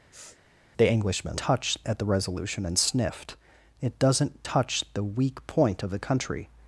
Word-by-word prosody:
The - - +6
Englishman 105 -5 -1
touch - - +1
at 110 -2 -3
the 105 - -3
resolution 95 0 -1
and 90 0 -4
sniffed. - - +1 0.5
It 125 -3 -4
doesn't 135 +1 +2
touch - - +1
the 100 - -2
weak 130 +6 -2
point 115 - +2
of 100 -2 -5
the 100 - -4
country." 130 - -3
105 Hz, 155 wpm, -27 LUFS, 95-130 Hz, 0.5 s, The